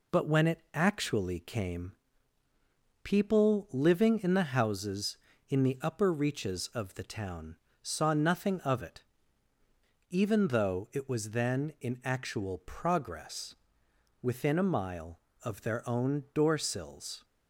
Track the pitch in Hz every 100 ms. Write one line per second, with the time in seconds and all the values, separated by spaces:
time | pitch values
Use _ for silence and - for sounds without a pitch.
0 | _ 175 151 156 160 165 _ 151 185 -
1 | - 113 90 87 - 117 92 87 90 -
2 | _ _ _ _ _ _ _ _ _ _
3 | - 202 202 220 214 208 - 131 156 180
4 | 220 220 180 190 151 131 110 98 104 98
5 | 101 - _ _ _ 135 131 131 160 -
6 | 202 151 147 - 104 90 - 120 95 -
7 | 101 - 98 85 80 80 _ _ - -
8 | 156 151 156 180 202 185 139 127 80 -
9 | _ _ _ _ _ _ _ _ _ _
10 | _ 180 202 214 190 120 101 92 107 143
11 | 135 123 104 113 120 131 151 - 120 127
12 | 131 127 - 117 95 90 - - 170 175
13 | 117 78 - - - - _ _ _ _
14 | _ _ 123 123 147 160 196 135 95 87
15 | 82 87 _ _ 123 98 117 117 123 120
16 | 131 147 135 - 151 156 - 101 73 71
17 | - - _ _